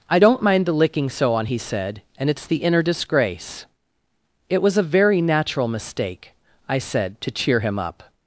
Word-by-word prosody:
"I 175 +2 +4
don't 215 +6 +6
mind 190 -3 +3
the 175 - +1
licking, 155 -3 +1
so 125 -2 0
on," 110 -1 -1
he 120 0 -3
said, 105 -2 -6 0.2
"and 135 +2 0
it's 145 - -5
the 165 -3 -1
inner 170 +1 +2
disgrace." 145 - -2 0.8
"It 185 0 0
was 200 +1 +3
a - - +5
very 190 +3 +4
natural 155 -6 0
mistake," 105 -5 -7 0.4
I 135 - 0
said, 105 -5 -4
to - - -5
cheer 125 0 +1
him 105 -2 -3
up. 85 -4 -7
145 Hz, 190 wpm, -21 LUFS, 115-175 Hz, 0.8 s, don't